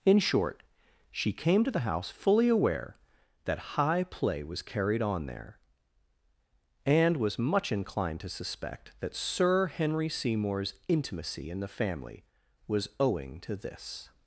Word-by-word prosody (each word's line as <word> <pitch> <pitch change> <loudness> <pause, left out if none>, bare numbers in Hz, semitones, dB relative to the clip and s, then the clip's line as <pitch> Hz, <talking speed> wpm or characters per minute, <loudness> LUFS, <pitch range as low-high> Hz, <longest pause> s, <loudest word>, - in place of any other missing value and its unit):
In 195 +1 +9
short, 195 - +1 0.5
she 105 - -1
came 180 - +4
to 270 - 0
the - - 0
house 90 -6 -2
fully 215 +4 +4
aware 230 -2 +2 0.5
that - - -4
high 160 +4 +3
play 75 - -2
was 85 +5 -6
carried 105 +3 -1
on 100 -8 -1
there, - - -12 1.3
and 165 +3 +6
was 105 -4 -1
much 190 +11 +2
inclined 95 -5 -2
to - - -8
suspect - - -7
that - - -6
Sir 185 +1 +3
Henry 160 0 0
Seymour's 105 -8 -1
intimacy 130 - -2
in 90 +3 -6
the 100 - -4
family 90 - -5 0.4
was 105 0 0
owing 105 - 0
to - - -5
this. - - -10
115 Hz, 145 wpm, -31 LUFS, -, 1.3 s, In